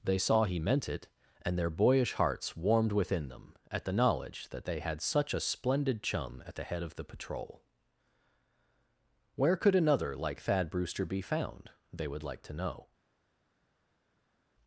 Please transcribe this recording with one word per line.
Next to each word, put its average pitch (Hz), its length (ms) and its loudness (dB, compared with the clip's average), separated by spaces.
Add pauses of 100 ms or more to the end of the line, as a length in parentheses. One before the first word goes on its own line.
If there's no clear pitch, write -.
They 95 140 2
saw 110 260 4
he 92 160 0
meant 110 300 0
it, 76 180 -6 (360)
and 90 140 0
their 85 120 2
boyish 117 440 4
hearts - 440 0
warmed 110 340 2
within 98 380 0
them 55 260 -16 (140)
at - 160 -4
the 92 80 0
knowledge - 560 0
that - 160 -8
they 82 140 -2
had 80 220 -4
such - 320 0
a 85 60 0
splendid 131 640 0
chum 64 420 -4
at - 100 -10
the 73 80 -6
head 85 200 -4
of 82 120 -8
the 80 100 -8
patrol. - 560 -10 (1700)
Where 147 200 4
could 190 200 4
another 131 400 4
like 76 240 -2
Thad 95 300 2
Brewster 90 360 0
be 95 160 -2
found, 98 500 -4 (220)
they 82 140 -4
would 76 160 -4
like 69 200 -8
to - 100 -10
know? 80 340 -4 (1800)